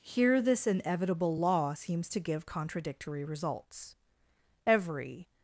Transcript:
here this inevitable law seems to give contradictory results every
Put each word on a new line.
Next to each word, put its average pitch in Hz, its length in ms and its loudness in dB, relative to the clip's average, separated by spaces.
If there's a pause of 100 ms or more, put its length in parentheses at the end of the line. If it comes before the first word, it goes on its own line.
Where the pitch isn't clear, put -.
here 247 380 4
this 240 240 2
inevitable 180 720 0
law 165 380 2
seems 170 380 -4
to 214 100 -4
give 160 260 -4
contradictory 151 800 -6
results 151 720 -6 (720)
every 170 640 0 (140)